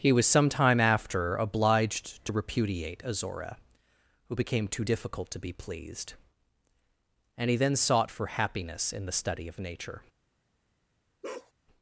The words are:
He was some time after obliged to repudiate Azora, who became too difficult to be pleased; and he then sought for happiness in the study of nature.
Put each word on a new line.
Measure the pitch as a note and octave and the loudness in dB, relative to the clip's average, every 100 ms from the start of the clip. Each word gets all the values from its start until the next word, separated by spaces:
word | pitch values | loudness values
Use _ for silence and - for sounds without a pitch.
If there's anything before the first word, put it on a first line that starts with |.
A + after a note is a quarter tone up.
He | C#3+ | 6
was | B2 | 6
some | A2+ D3+ C#3+ | 6 6 6
time | - C3 A#2+ | 6 6 6
after | A2+ A2 - F#2 F2 | 6 4 2 -2 -2
obliged | G2+ A2 A2 A2 A2 A2 - - - | -2 -2 2 4 6 2 -2 -10 -10
to | - | -4
repudiate | G#2+ - B2 G#2+ F2+ D#2+ F2 | -4 -2 -2 0 -2 -6 -8
Azora, | B2+ G#2 G2 F#2 E2 - _ _ _ _ _ _ _ | -6 -6 -6 -8 -10 -12 _ _ _ _ _ _ _
who | A#2 | -4
became | A#2 A#2+ G#2 | 0 0 -2
too | - | -2
difficult | G#2 A2+ - - F2+ | 0 -2 -2 -8 -8
to | - | -8
be | F2+ | -10
pleased; | - - E2+ D#2+ - - - _ _ _ _ _ _ _ _ _ _ _ - | -10 -10 -10 -10 -12 -14 -16 _ _ _ _ _ _ _ _ _ _ _ -4
and | A#2+ | 0
he | |
then | A#2+ C3+ C#3 | 2 2 2
sought | - B2 A2 | 2 2 2
for | - G#2 | -4 -6
happiness | - G#2 G#2 E2 D#2+ - | -2 -2 -4 -8 -6 -6
in | G#2 | -6
the | F#2+ | -6
study | - - F2 E2 | -4 -4 -6 -8
of | E2 | -8
nature. | F2+ E2+ - - _ _ _ _ _ _ _ _ _ _ _ _ - - _ _ _ _ | -10 -8 -12 -12 _ _ _ _ _ _ _ _ _ _ _ _ -12 -12 _ _ _ _